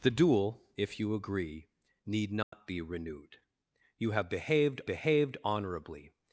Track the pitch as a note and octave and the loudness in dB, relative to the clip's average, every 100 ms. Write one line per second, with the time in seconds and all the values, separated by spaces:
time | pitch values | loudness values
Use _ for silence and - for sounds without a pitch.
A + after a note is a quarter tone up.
0 | C3 A#2 F3 A2+ G2+ A2+ _ - G2+ - | 2 6 6 6 2 -4 _ -4 -4 -2
1 | G#2+ G#2+ G2 G2 E2 D#2 - _ _ _ | -2 -2 -2 -4 -4 -8 -16 _ _ _
2 | - G#2+ G2+ G#2+ G#2+ - - F2+ E2 F2 | -4 -2 0 -2 -6 -10 -8 -8 -6 -8
3 | E2 D2 D2 - _ _ _ _ _ _ | -8 -12 -16 -20 _ _ _ _ _ _
4 | A2+ G#2 F2+ F#2 - D#3 D3 C3 - F2 | -2 0 -2 -4 2 2 2 0 -6 -2
5 | D#3 D3+ C#3+ A#2+ G#2 G#2 G2 F2 D2+ D2 | 2 4 2 -2 -2 -2 -4 -6 -8 -14
6 | C#2+ _ _ | -16 _ _